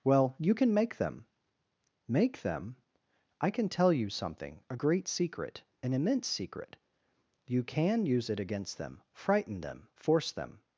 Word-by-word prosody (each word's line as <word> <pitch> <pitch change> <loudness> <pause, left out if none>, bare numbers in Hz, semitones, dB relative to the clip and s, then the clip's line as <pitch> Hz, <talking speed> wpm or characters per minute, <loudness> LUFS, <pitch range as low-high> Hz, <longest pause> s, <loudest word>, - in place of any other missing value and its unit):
"Well, 135 -1 +5
you 185 +8 +4
can 235 -1 +4
make 220 +2 +2
them." - - -3 0.8
"Make 260 +4 +2
them?" 120 +7 -5 0.6
"I 180 +6 +2
can 225 -2 0
tell 180 0 +5
you 115 -9 0
something, 75 -6 -7
a 130 - -7
great 150 +9 +1
secret, 175 -2 -3 0.2
an 125 +1 -1
immense 220 - +2
secret. - - -5 0.7
You 125 -1 0
can 195 - +2
use 125 -3 +1
it 105 -1 -2
against 100 -1 -5
them, 65 - -10
frighten 195 - 0
them, - - -11
force 155 0 +2
them." - - -10
155 Hz, 155 wpm, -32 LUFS, 125-205 Hz, 0.8 s, Well